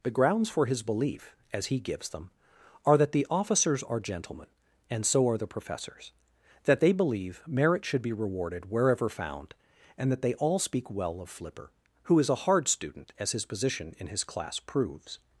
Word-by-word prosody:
The 125 - -2
grounds 200 - +3
for 155 -8 +2
his 130 -2 -1
belief, 115 +6 -3 0.2
as 100 -3 -2
he 135 - -1
gives - - -6
them, 85 +4 -13 0.5
are 150 +1 +9
that 150 0 +4
the 145 -2 +1
officers 175 -6 +3
are 115 -4 -3
gentlemen, 100 -4 -9 0.4
and 110 -3 -3
so 125 +2 +5
are 115 - +1
the 110 - -5
professors; - - -10 0.5
that 140 -2 +5
they 165 +2 +7
believe 110 - -1
merit 160 +3 +2
should 140 - 0
be 120 -1 -3
rewarded 95 -4 -5
wherever 120 0 +3
found; - - -9 0.5
and 130 +1 +1
that 130 0 -2
they 120 -1 +2
all 155 +8 +1
speak 130 -10 -2
well 90 -4 -5
of 90 - -13
Flipper, - - -14 0.4
who 170 - +6
is 145 -3 +4
a 135 +6 0
hard 185 -8 +5
student, - - -1
as - - 0
his - - -3
position 85 -12 -3
in - - -10
his - - -1
class - - -6
proves. - - -4
130 Hz, 190 wpm, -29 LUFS, 110-150 Hz, 0.5 s, are